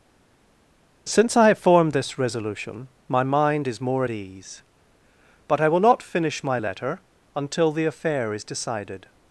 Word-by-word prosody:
Since 235 +4 +3
I 220 -1 +9
have 210 - +5
formed 175 -4 +5
this 135 -3 -3
resolution, 115 -1 -6 0.2
my 125 0 +1
mind 145 +1 +1
is 115 -4 -7
more 130 0 -2
at 125 - -1
ease. 95 -4 -12 0.9
But 145 - +1
I 155 - +4
will 175 +4 +2
not 240 +3 +5
finish 160 -6 -3
my 130 -4 -2
letter 125 - -5 0.3
until 145 +3 -1
the 160 +1 -2
affair 140 -8 -3
is 105 -1 -8
decided. - - -8
140 Hz, 155 wpm, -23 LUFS, 125-160 Hz, 0.9 s, I